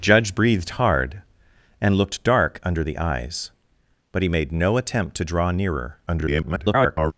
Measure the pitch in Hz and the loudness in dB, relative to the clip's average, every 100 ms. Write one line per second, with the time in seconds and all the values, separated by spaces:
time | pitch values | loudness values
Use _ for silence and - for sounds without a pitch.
0 | 95 110 110 92 113 104 85 - 120 73 | 6 4 4 0 2 2 -2 -2 2 2
1 | 64 95 _ _ _ _ _ _ 101 98 | 0 -8 _ _ _ _ _ _ 2 2
2 | 98 - - 123 78 - 90 82 78 - | 0 0 2 2 2 -2 -4 -2 -4 -4
3 | 82 65 60 - - _ _ _ _ _ | -4 -4 -6 -10 -14 _ _ _ _ _
4 | _ 95 92 82 71 82 90 120 123 117 | _ -2 0 0 -2 0 2 2 0 -4
5 | 85 - 82 85 87 90 98 73 60 - | -4 -4 -2 0 0 0 -2 -4 -6 -12
6 | - 80 80 76 78 85 101 120 78 - | -4 -2 0 -2 -2 -2 0 2 0 0
7 | 78 | -2